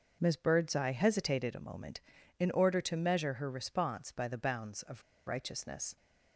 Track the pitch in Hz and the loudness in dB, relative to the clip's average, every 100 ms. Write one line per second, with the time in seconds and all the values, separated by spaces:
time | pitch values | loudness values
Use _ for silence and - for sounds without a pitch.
0 | _ _ 170 160 160 165 160 143 131 127 | _ _ 2 4 4 4 4 0 0 4
1 | 208 208 - 135 120 101 - 92 95 - | 4 4 0 0 0 -6 -10 -10 -10 -12
2 | _ - - _ 180 - 185 185 - 165 | _ -20 -20 _ 0 4 4 4 -2 0
3 | 175 180 151 127 143 127 - - 160 107 | 2 2 0 -2 -4 -6 -4 -2 0 -2
4 | - - 120 120 135 120 107 104 - 127 | -8 -6 -4 -2 -2 -2 -6 -10 -12 -14
5 | - _ - 127 - - - - - - | -16 _ -4 -4 -4 -8 -8 -8 -10 -12
6 | _ _ _ | _ _ _